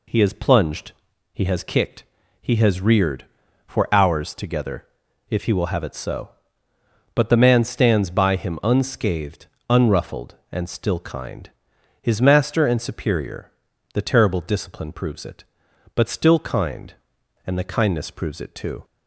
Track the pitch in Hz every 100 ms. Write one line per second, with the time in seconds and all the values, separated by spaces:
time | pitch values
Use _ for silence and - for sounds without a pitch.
0 | _ 113 101 - - 123 80 78 - _
1 | _ _ _ - 92 90 - 131 - -
2 | _ _ _ _ - 113 110 92 101 113
3 | 85 67 - _ _ _ _ - - 104
4 | 95 80 76 - 87 80 69 65 _ _
5 | _ _ _ 107 - 95 82 90 78 -
6 | - 65 55 _ _ _ _ _ _ _
7 | _ - 110 117 127 123 117 - 123 110
8 | 92 92 98 95 98 80 110 131 131 -
9 | 107 82 73 - - _ - 123 120 95
10 | - 62 60 _ _ 92 87 - 107 87
11 | - 67 60 50 - _ _ _ _ _
12 | - 107 131 147 139 - 139 120 - -
13 | 120 87 62 50 - _ _ _ _ 104
14 | - 123 104 90 - 104 - - 78 -
15 | 87 - - - _ _ _ _ _ -
16 | 113 - 160 165 - 113 80 53 55 _
17 | _ _ _ _ - 92 90 - 107 80
18 | - - 80 73 - - 87 62 - _